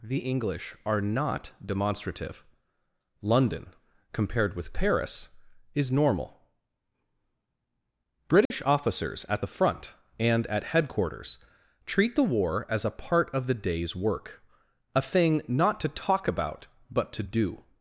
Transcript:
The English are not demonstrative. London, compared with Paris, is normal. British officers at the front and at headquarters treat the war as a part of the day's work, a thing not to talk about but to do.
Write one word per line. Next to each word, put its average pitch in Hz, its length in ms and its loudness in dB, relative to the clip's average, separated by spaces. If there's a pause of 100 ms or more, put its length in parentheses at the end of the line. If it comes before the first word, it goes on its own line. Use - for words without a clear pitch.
The 123 160 -2
English 120 640 -2
are 107 180 2
not 117 500 -2 (120)
demonstrative. 98 800 -2 (760)
London, 110 540 2 (380)
compared 101 420 0
with 87 180 -6
Paris, - 560 0 (460)
is 135 160 0
normal. 127 420 2 (1900)
British - 360 4
officers 110 640 0
at 104 140 0
the 98 60 -2
front - 480 -2 (220)
and 117 300 2
at - 280 -4
headquarters 107 640 -2 (460)
treat 226 300 0
the 262 160 4
war 98 380 0
as 110 160 -2
a 104 60 0
part - 440 0
of 127 120 -2
the 127 80 0
day's 85 400 -2
work, 92 460 -4 (540)
a 135 60 4
thing 165 460 2
not 165 340 0
to 151 80 -2
talk - 380 0
about 80 400 -4 (220)
but 117 240 -2
to 110 100 -6
do. 101 420 -2 (180)